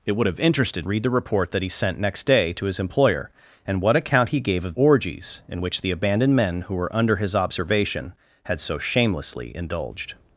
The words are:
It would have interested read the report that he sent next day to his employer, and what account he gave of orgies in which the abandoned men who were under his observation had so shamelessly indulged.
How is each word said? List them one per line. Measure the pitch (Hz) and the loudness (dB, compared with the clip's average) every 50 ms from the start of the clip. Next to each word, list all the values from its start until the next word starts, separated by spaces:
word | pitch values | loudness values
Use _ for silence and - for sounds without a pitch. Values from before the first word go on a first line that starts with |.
| _ | _
It | - 101 | -2 0
would | 107 113 | 2 0
have | 98 85 - | 0 0 2
interested | - 165 160 139 123 - - 92 76 | 2 2 4 4 0 0 -2 -4 -4
read | 90 101 110 110 | -2 -2 0 0
the | 127 | 0
report | 123 123 120 - 110 98 90 - | 0 0 -2 0 0 0 0 0
that | - 95 95 | -2 -4 -2
he | 90 | -2
sent | - - 113 95 87 62 | -2 0 0 -2 -2 -2
next | 101 101 - - - | -4 -2 -2 -2 2
day | - 135 117 90 82 92 | 4 4 4 4 0 -2
to | - - | -2 -4
his | 98 92 - | -4 -2 -2
employer, | 98 90 - 139 139 120 87 69 - - _ _ _ - - _ _ | -6 -2 2 4 4 4 2 0 -4 -10 _ _ _ -20 -20 _ _
and | - 95 92 | -4 -2 2
what | 87 107 120 | 2 4 2
account | 160 165 - 143 127 120 - | 2 2 2 2 2 2 2
he | - 139 | 0 -2
gave | 127 104 92 87 85 | 0 0 -2 0 -2
of | 90 82 | -4 0
orgies | 123 139 151 147 127 - 87 - - - - - - - - | 2 6 6 6 6 4 -2 -8 -6 -6 -6 -6 -8 -12 -10
in | - 90 | -8 -6
which | 87 90 - - | -4 -4 -4 -2
the | - 95 | -2 -2
abandoned | 90 85 104 101 101 110 127 139 139 | -2 0 0 2 2 4 4 4 4
men | 127 110 92 85 87 | 4 2 0 -2 -6
who | 90 - 95 | -4 -4 -4
were | 90 90 - - | -2 -2 -2 0
under | 113 117 113 107 | 0 2 2 2
his | 95 104 95 95 | 2 0 0 0
observation | 101 90 92 - - 87 78 107 104 101 - - 78 65 87 - _ _ _ _ _ _ | 0 0 0 -2 -4 0 0 2 2 2 0 -2 -6 -8 -10 -14 _ _ _ _ _ _
had | - 90 80 | -6 -4 -4
so | - - 80 73 | -2 -4 -4 -4
shamelessly | - - - 123 120 110 92 73 69 - - 64 62 58 - | -4 0 2 2 2 2 0 0 -2 -4 -6 -6 -10 -8 -8
indulged. | - 87 80 87 85 71 58 - - - - - _ _ _ _ | -8 -6 -6 -4 -6 -6 -6 -8 -10 -10 -10 -12 _ _ _ _